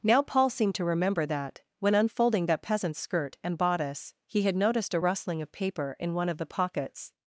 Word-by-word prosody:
Now 230 +5 +7
Paul 265 -2 +3
seemed 220 -6 0
to 180 - -1
remember 170 0 +1
that, 140 -3 -5 0.2
when 205 0 +3
unfolding 220 -3 +3
that 165 -3 +2
peasant's 195 -8 -2
skirt 155 -6 -3
and 175 -1 -3
bodice, 155 -6 -1
he 210 -2 0
had 195 -2 +2
noticed 215 +2 +1
a 170 - +3
rustling 180 -1 0
of 155 -1 -9
paper 180 -9 -4
in 170 0 -3
one 175 0 0
of 170 - -3
the 165 - -4
pockets. 180 -5 -4
180 Hz, 205 wpm, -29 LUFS, 165-210 Hz, 0.2 s, Now